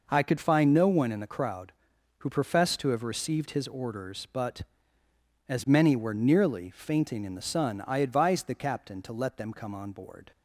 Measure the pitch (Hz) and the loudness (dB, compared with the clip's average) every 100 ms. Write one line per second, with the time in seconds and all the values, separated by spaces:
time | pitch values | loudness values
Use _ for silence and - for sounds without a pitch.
0 | _ 147 143 160 - 156 147 151 190 180 | _ 0 2 0 4 4 6 6 6 4
1 | 120 107 104 - 127 92 92 _ _ _ | 0 -4 -8 -6 -4 -6 -12 _ _ _
2 | _ _ 135 143 135 170 175 - 139 113 | _ _ -4 -2 2 2 2 0 -2 -2
3 | 117 110 - 156 147 147 127 135 123 107 | -4 -6 -2 -4 -2 -6 -6 -8 -8 -8
4 | 92 98 - 131 123 - - _ _ _ | -10 -12 -10 -6 -6 -6 -16 _ _ _
5 | _ _ _ _ - 127 - 147 160 127 | _ _ _ _ -6 -4 4 6 6 4
6 | 110 107 120 170 190 101 90 - - 156 | 0 0 4 4 4 -2 -10 -14 -2 -2
7 | 151 113 101 92 - 170 135 101 - 135 | 0 -4 -6 -8 -6 -2 -2 -4 -4 -2
8 | 139 131 170 185 - 127 139 120 - 95 | 0 2 2 0 -4 -6 -6 -6 -10 -14
9 | - 113 127 - 107 107 107 101 98 95 | -10 -6 -6 -6 -10 -8 -10 -10 -10 -12
10 | 92 87 92 _ | -16 -18 -20 _